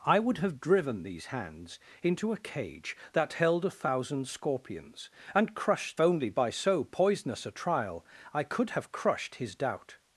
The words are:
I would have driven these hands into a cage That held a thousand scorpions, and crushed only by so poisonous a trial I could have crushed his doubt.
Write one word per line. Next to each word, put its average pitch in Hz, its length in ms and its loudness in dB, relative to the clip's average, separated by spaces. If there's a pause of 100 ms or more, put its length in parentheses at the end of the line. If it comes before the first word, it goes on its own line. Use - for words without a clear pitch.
I 175 140 6
would 226 200 2
have 156 220 -2
driven 139 420 2
these 87 240 -8
hands 87 520 -8 (240)
into 180 300 2
a 208 80 -4
cage - 560 -8 (160)
That 156 220 2
held 170 320 4
a 175 40 2
thousand 131 580 -2
scorpions, - 840 -6 (240)
and 208 200 4
crushed - 460 -2
only 160 300 4
by 117 220 2
so 185 320 2
poisonous 180 600 0
a 113 80 -8
trial 110 540 -2 (260)
I 147 120 -2
could - 260 -2
have - 220 -4
crushed - 440 0
his 113 200 -6
doubt. - 420 -4 (180)